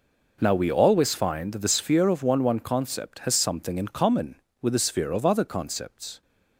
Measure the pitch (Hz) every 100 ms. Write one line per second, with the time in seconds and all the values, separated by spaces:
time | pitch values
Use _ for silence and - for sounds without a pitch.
0 | _ _ _ _ 107 95 87 73 143 202
1 | 143 - 92 78 90 107 98 - - 156
2 | 190 165 131 135 123 113 - 127 131 -
3 | - - - - - 85 90 90 101 -
4 | 196 233 73 - _ _ 120 120 - -
5 | 73 92 156 208 175 98 76 - - _
6 | - - _ _ _